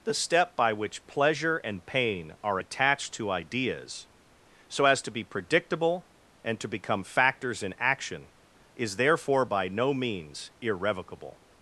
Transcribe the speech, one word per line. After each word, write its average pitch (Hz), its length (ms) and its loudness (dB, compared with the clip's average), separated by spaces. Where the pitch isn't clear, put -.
The 220 120 -2
step - 400 4
by 113 180 4
which 104 320 -6
pleasure 151 520 2
and 104 280 -6
pain 95 580 -2
are 101 160 0
attached - 580 0
to 104 160 -4
ideas, 87 760 -4
so - 160 0
as 139 180 6
to 127 80 -8
be 107 140 -8
predictable 165 840 0
and 113 200 -4
to 113 80 -8
become 104 340 -2
factors 127 600 0
in 95 160 -6
action, 120 500 -2
is 110 180 -4
therefore 135 500 2
by 98 260 -2
no 123 260 0
means 95 560 -8
irrevocable. 92 800 -4